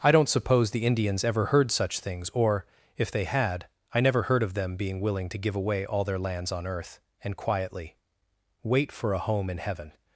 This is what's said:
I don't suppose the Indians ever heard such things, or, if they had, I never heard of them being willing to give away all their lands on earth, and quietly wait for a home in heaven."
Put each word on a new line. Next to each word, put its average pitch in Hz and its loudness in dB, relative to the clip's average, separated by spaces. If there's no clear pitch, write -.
I 147 6
don't 156 6
suppose 120 4
the 117 -2
Indians 107 2
ever 110 2
heard 139 4
such - -2
things, 90 -6
or, 107 2
if 113 0
they 104 -2
had, 101 -2
I 120 2
never 127 4
heard 127 2
of 98 -2
them 92 -2
being 95 -4
willing 95 -2
to - -8
give 98 -2
away 98 -2
all 101 -2
their 95 -2
lands 90 -4
on 87 -4
earth, 90 -6
and 101 -6
quietly 95 -4
wait 131 0
for 107 -2
a 92 0
home 101 0
in 90 -4
heaven." 80 -6